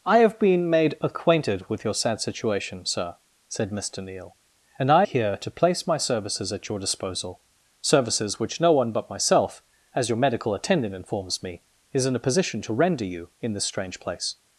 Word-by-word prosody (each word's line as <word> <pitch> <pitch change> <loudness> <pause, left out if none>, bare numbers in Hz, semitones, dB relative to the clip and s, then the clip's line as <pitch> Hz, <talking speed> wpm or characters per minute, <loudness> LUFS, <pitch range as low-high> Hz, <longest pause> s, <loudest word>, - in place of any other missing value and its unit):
"I 225 - +7
have 225 -1 +6
been 180 -4 +4
made 160 -3 +3
acquainted 135 - +1
with - - -5
your - - -1
sad - - 0
situation, 90 0 -4
sir," 85 -1 -2 0.3
said 110 -3 -4
Mister 100 -1 -6
Neal; 95 -1 -14 0.4
"and 135 +2 +3
I 185 +6 +8
here 115 - +1
to 105 - -8
place 170 +7 +1
my - - +2
services 105 -6 -1
at 100 - -7
your 105 - -5
disposal 95 -2 -4 0.4
services 105 -3 +2
which 115 - -4
no 170 0 +6
one 130 -6 +3
but - - -4
myself, - - +2 0.3
as 125 -3 0
your 115 - 0
medical 125 -2 +1
attendant 130 - 0
informs 90 -1 -5
me, 90 -2 -10 0.3
is 130 -1 +2
in 130 -2 +1
a 125 - -9
position 130 - +1
to 110 - -5
render 165 - +2
you 90 -1 -9
in 120 -3 -3
this 100 - -1
strange 95 -3 -5
place. - - -4
115 Hz, 190 wpm, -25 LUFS, 95-160 Hz, 0.4 s, I